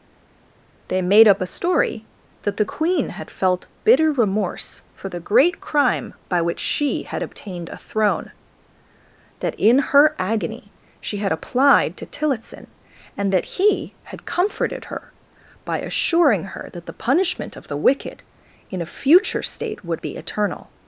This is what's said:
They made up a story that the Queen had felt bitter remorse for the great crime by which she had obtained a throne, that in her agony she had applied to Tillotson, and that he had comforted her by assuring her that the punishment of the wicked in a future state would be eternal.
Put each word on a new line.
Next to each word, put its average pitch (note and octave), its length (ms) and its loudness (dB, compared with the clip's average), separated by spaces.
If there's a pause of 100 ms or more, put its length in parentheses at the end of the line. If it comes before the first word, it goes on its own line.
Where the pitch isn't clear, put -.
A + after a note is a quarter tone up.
(880)
They F#3 140 0
made G#3 260 8
up F#3+ 140 4
a F#3 60 -2
story A3 580 0 (380)
that G3+ 140 -2
the G#3 80 2
Queen D#4 460 0
had F3+ 220 -10
felt F#3 360 0 (160)
bitter D#4 280 4
remorse G#3 720 -2 (100)
for - 180 -10
the F3 120 -6
great C4 380 2
crime F3+ 540 0 (140)
by F3 140 0
which E3+ 180 -2
she A3 440 -2
had E3+ 200 -4
obtained F3 460 -8
a - 80 -10
throne, - 540 -2 (1080)
that - 160 -4
in A#3+ 240 4
her C#4+ 400 4
agony G#3+ 560 -4 (240)
she - 180 -8
had G3 140 -2
applied F#3+ 680 2
to - 80 -8
Tillotson, - 600 -4 (480)
and G3 160 0
that F#3 140 2
he G#3 580 0
had - 220 -12
comforted - 600 -2
her - 280 -10 (500)
by E3 160 -2
assuring A3+ 680 2
her - 280 -10
that F3 120 -10
the - 140 -10
punishment - 560 0
of A2+ 120 -10
the C#3+ 100 -4
wicked - 460 0 (440)
in F3+ 140 -6
a E3 40 -2
future - 580 2
state - 420 -4
would E3 160 -4
be D#3 140 -6
eternal. - 560 -4 (160)